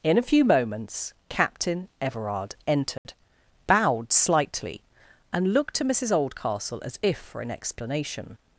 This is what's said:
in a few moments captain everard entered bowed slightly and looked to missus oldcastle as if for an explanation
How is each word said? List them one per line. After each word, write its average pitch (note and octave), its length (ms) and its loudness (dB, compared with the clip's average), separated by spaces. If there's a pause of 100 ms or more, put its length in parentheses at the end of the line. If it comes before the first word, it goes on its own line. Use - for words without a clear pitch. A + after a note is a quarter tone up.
in D#3+ 140 6
a A#3+ 60 4
few D4 200 6
moments A#2 680 0 (160)
captain F3+ 580 -2 (120)
everard G#2 560 -4 (100)
entered - 480 -2 (540)
bowed D3+ 440 2
slightly - 680 0 (500)
and F#3 220 0
looked C#4+ 220 0
to - 80 -2
missus B3+ 280 -2
oldcastle B2+ 720 -2
as - 180 -8
if F#3+ 160 0
for - 240 -12
an A#2+ 80 -6
explanation A#2+ 880 -8 (220)